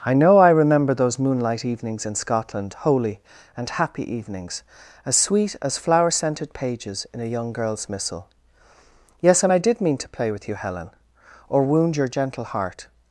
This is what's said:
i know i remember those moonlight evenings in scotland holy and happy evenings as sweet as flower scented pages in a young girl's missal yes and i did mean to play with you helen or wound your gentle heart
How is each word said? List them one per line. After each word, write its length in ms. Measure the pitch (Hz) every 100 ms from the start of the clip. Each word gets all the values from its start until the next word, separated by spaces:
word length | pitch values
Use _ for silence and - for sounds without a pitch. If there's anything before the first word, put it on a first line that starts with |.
i 100 | 120
know 260 | 131 165 202
i 100 | 180
remember 460 | 160 151 147 139
those 240 | 131 123 123
moonlight 440 | 135 131 117 117
evenings 440 | 127 117 117 110 107
in 80 |
scotland 600 | 104 - 113 - 107 98 -
holy 400 | 156 135 113 98 _ - - -
and 120 | 123
happy 360 | - 160 - -
evenings 520 | 117 107 95 90 - _ - - -
as 120 | - -
sweet 400 | - 208 208 -
as 160 | 139 -
flower 340 | - 165 170
scented 420 | - 156 151 151
pages 520 | - 127 120 104 98 -
in 80 | 123
a 40 |
young 280 | 117 117 117
girl's 360 | 117 110 107 -
missal 400 | 98 - 85 - _ _ _ _ _ _ _ _ _
yes 220 | 175 180
and 100 | 190
i 60 | 185
did 240 | 214 233
mean 160 | 175 135
to 120 | -
play 220 | - 117
with 160 | 104 -
you 80 |
helen 360 | 101 101 90 82 _ _ _ _ - _
or 140 | 139
wound 340 | 135 156 165 151
your 120 | 131
gentle 360 | 139 135 127
heart 420 | 113 110 92 - - _ _